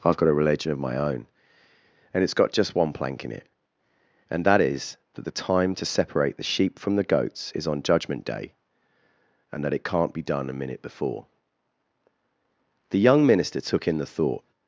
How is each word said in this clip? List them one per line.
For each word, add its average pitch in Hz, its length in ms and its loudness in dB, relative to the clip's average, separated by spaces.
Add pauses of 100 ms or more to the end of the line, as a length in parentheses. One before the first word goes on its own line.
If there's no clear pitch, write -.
I've 85 140 4
got 80 120 4
a 76 40 4
religion 76 380 2
of 69 80 -4
my 64 160 -4
own, 67 320 -4 (840)
and 92 100 2
it's - 100 -2
got - 200 2
just 104 220 -2
one 80 180 2
plank 67 300 -8
in 64 80 -10
it, 52 160 -14 (800)
and 85 160 -4
that 98 160 6
is 69 360 -2 (160)
that - 120 -14
the 76 60 -6
time 92 440 0
to - 100 -6
separate - 520 0
the - 60 -12
sheep - 360 -2
from 101 160 -2
the 101 80 0
goats - 500 -2
is 78 140 -4
on 73 160 -4
Judgment 82 400 0
Day, 52 300 -8 (1000)
and 73 140 -6
that 71 80 0
it 71 100 -4
can't 85 300 0
be 80 80 -6
done 69 280 -4
a 67 100 -8
minute 65 220 -8
before." 60 460 -6 (1600)
The 98 80 2
young 135 280 6
minister 90 340 4
took - 260 -2
in 80 100 0
the 71 80 -2
thought 69 380 -2 (240)